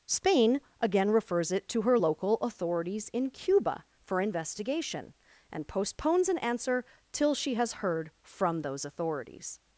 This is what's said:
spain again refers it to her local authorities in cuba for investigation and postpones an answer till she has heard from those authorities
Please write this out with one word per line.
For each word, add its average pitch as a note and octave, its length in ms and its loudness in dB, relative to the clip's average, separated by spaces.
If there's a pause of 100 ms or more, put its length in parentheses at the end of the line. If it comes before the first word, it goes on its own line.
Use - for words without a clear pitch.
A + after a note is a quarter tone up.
spain C4+ 540 4 (200)
again G3 320 2
refers F3 400 0
it F#3 180 -2
to A3+ 140 0
her A#3+ 140 4
local F#3 420 2
authorities F3+ 760 -4
in C4 160 -2
cuba D#4 560 2 (180)
for F#3 180 0
investigation G3+ 920 -4 (380)
and D#3+ 160 -8
postpones E4+ 640 0
an F4 100 0
answer B3 460 -2 (280)
till D4 220 2
she C4 200 -2
has A#3 180 -2
heard D#3+ 380 -2 (120)
from E3 380 0
those C#3 240 -6
authorities D3 760 -6 (180)